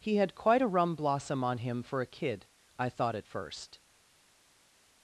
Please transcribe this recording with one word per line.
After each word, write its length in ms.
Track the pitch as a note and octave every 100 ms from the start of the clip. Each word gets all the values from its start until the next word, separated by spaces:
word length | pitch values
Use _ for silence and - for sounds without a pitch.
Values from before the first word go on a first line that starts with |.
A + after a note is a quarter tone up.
He 140 | -
had 180 | G#3 F#3+
quite 300 | - A3 B3
a 60 | B3+
rum 280 | F3+ F3 D#3
blossom 480 | D3 C#3 - C#3
on 140 | B2 B2
him 240 | B2 A#2+
for 180 | A#2 C3+
a 60 | B2
kid, 400 | - D3 G2+ - _ _ -
I 100 | B2
thought 280 | - A#2+ G#2+
at 120 | -
first. 540 | G#2+ D2+ - - - _ _ _ _ _ _ _ _ _ _ _ _